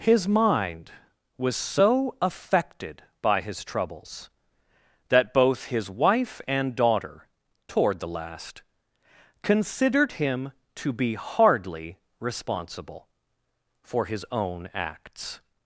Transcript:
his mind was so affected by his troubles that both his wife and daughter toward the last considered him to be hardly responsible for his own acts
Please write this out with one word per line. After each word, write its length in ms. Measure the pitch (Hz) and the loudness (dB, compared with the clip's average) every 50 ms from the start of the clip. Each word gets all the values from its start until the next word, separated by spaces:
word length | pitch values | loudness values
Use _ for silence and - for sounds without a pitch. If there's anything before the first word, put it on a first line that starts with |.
his 260 | - 226 233 220 175 | 6 4 4 4 4
mind 600 | 196 208 214 226 214 165 113 98 87 82 82 80 - - - _ _ _ _ _ _ _ | 2 2 4 4 4 2 2 0 -2 -6 -10 -14 -18 -20 -20 _ _ _ _ _ _ _
was 180 | - 127 127 120 | -2 -2 -2 -2
so 600 | - - - - - 196 214 247 262 269 269 - _ 175 | -2 -8 -2 4 4 4 6 4 2 -2 -4 -4 _ -4
affected 800 | 185 - - - - - 175 165 - - _ 95 80 76 - - _ _ _ | -4 -4 -8 -2 2 2 2 2 0 -12 _ -12 -12 -12 -14 -20 _ _ _
by 200 | - 110 104 95 | 2 2 2 2
his 220 | 90 104 95 - - | 0 -4 -8 -8 -10
troubles 680 | - - 113 92 80 85 78 - - - - - - _ _ _ _ _ _ _ _ _ _ _ _ _ _ _ _ | -6 -4 -4 -4 -4 -6 -16 -14 -16 -16 -16 -18 -20 _ _ _ _ _ _ _ _ _ _ _ _ _ _ _ _
that 220 | 127 127 123 107 | 4 4 4 6
both 340 | - 139 127 131 131 - - | 4 6 6 6 4 0 -6
his 260 | - 127 117 101 95 | -4 -4 -4 -4 -4
wife 500 | 95 107 143 185 214 247 254 - - - - | -2 2 4 4 4 2 -2 -6 -10 -14 -6
and 280 | - 135 135 135 135 120 | -4 -2 -2 -2 -2 0
daughter 520 | 123 120 117 113 101 - 76 73 80 - _ _ _ _ _ _ _ _ | 2 4 4 4 2 -2 -6 -14 -18 -20 _ _ _ _ _ _ _ _
toward 320 | - - 220 147 104 98 85 | -4 0 2 2 2 0 -2
the 80 | 90 | -6
last 560 | 85 85 82 80 82 82 - - - - - _ _ _ _ _ _ _ _ _ _ _ - - _ _ _ - | -8 -6 -8 -8 -8 -10 -12 -14 -16 -18 -20 _ _ _ _ _ _ _ _ _ _ _ -20 -20 _ _ _ 0
considered 720 | - 208 214 202 - - - 262 269 220 285 294 - - | 2 2 2 2 -4 -2 0 0 2 4 2 0 0 -2
him 400 | - 151 139 127 127 131 139 _ _ _ _ _ | -4 -2 -2 -2 -4 -6 -8 _ _ _ _ _
to 180 | - - 147 | -6 -4 -4
be 220 | 123 110 123 117 110 | -2 0 -2 -2 -2
hardly 840 | 101 - - - - 226 214 143 110 92 95 82 80 80 82 95 _ _ _ _ _ | -4 -8 -6 4 6 6 6 6 4 -2 -8 -8 -8 -10 -12 -14 _ _ _ _ _
responsible 920 | 117 123 113 - - - 107 90 85 - - - 80 - 80 - _ _ _ _ _ _ _ _ _ _ _ _ _ _ _ _ _ | -8 -8 -8 -6 -6 -4 -4 -4 -6 -8 -10 -12 -12 -12 -16 -16 _ _ _ _ _ _ _ _ _ _ _ _ _ _ _ _ _
for 220 | - - 120 104 | -4 -4 -4 -2
his 200 | 85 110 101 - _ | -2 -6 -8 -6 _
own 380 | - 113 101 90 90 85 87 92 - | -4 -4 -2 -4 -4 -8 -12 -10 -6
acts 680 | 98 87 78 78 - _ - _ - - - - - _ _ _ _ _ | -6 -6 -6 -8 -12 _ -20 _ -16 -14 -14 -14 -16 _ _ _ _ _